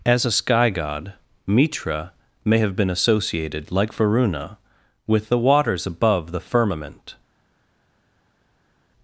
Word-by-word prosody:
As 120 0 +4
a 120 - 0
sky 120 +1 +3
god 80 +1 -6 0.3
Mitra 100 - 0 0.3
may 110 +1 +3
have 105 -4 +1
been 95 -1 0
associated, 85 -6 0
like 100 +4 0
Varuna, 105 - 0 0.5
with 110 -1 0
the 120 - +2
waters 130 - +2
above 90 -2 0
the 90 - -4
firmament. 90 - -3
105 Hz, 115 wpm, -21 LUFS, 85-115 Hz, 0.5 s, As